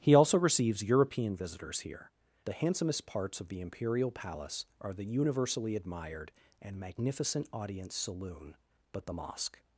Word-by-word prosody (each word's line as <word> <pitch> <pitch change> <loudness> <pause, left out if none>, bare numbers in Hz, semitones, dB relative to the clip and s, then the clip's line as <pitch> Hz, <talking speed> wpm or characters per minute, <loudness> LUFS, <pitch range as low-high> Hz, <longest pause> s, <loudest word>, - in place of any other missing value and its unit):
He 145 - +10
also 150 +6 +10
receives 120 - +4
European 125 -2 +4
visitors 90 -2 -5
here. - - -12 0.4
The - - -4
handsomest 165 -2 0
parts 95 0 -4
of 100 -4 -11
the 95 -2 -8
imperial 115 +8 -1
palace 80 - -7 0.2
are 100 -2 -7
the 100 - -7
universally 125 -2 +1
admired 80 -6 -8 0.3
and 100 -1 -11
magnificent 135 - -2
audience 100 -4 -7
saloon 90 -3 -6 0.4
but - - -8
the - - -7
mosque. - - -5
105 Hz, 145 wpm, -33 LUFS, 95-135 Hz, 0.4 s, He